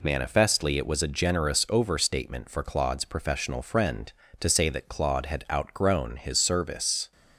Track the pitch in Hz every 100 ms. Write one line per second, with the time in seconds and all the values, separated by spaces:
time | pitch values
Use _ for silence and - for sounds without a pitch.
0 | 78 69 64 107 107 - 76 71 - 76
1 | 78 71 87 87 76 69 - 113 110 76
2 | - 69 60 62 - - - 76 65 67
3 | - 78 - 69 - 64 - 113 95 55
4 | - - - - - - 80 65 - -
5 | 73 67 73 78 - 76 - - 98 90
6 | 58 62 71 - - 90 87 78 - -
7 | - _ _